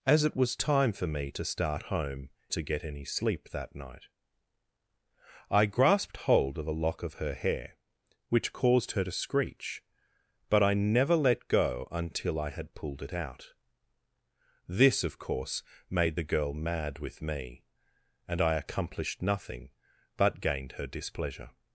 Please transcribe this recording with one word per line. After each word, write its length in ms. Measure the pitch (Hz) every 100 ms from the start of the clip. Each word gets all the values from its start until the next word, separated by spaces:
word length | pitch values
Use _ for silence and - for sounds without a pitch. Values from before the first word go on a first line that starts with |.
As 180 | - 151
it 120 | 151
was 200 | - 123
time 380 | - - 139 135
for 120 | -
me 240 | 85 73 71
to 140 | -
start 380 | 85 - 82 73
home 460 | - 92 71 67 69 _ _
to 160 | -
get 220 | 76 76
any 200 | 78 73
sleep 440 | 69 - 113 87 -
that 240 | 76 65
night, 320 | 71 67 62 - _ _ _ _ _ _ _ _ _ _ _ - - -
I 160 | 101 107
grasped 520 | - 139 196 - -
hold 400 | - 110 67 76
of 80 | 78
a 100 | 80
lock 240 | 80 -
of 120 | 78
her 200 | - 76
hair, 420 | 65 95 73 62 _ _ _ _ _ _
which 240 | 117 -
caused 400 | - 123 123 -
her 100 | 104
to 80 | 92
screech, 720 | - - 139 90 - - - _ _ _ _ _ _ _
but 140 | 107
I 120 | 101
never 420 | 101 104 113 139 165
let 320 | 139 120 _
go 400 | 104 78 62 65
until 480 | 85 85 - 90 78
I 120 | 76
had 240 | 82 78
pulled 280 | - 76 71
it 100 | -
out. 360 | 90 71 62 - _ _ _ _ _ _ _ _ _ _ _ -
This 340 | 92 131 -
of 160 | 82 -
course 440 | - 67 67 - - - _
made 280 | 90 85 80
the 80 |
girl 280 | 78 78 73
mad 460 | 76 80 85 76 71
with 240 | 71 -
me, 420 | 78 73 62 60 _ _ _ _ _ _ -
and 140 | 85
I 140 | 82 80
accomplished 680 | - - 87 - 78 -
nothing 480 | 92 101 - 62 65 _ _ _ _ -
but 240 | 101 -
gained 300 | 82 69 67
her 140 | - 69
displeasure. 680 | 73 - - 76 67 64 _ _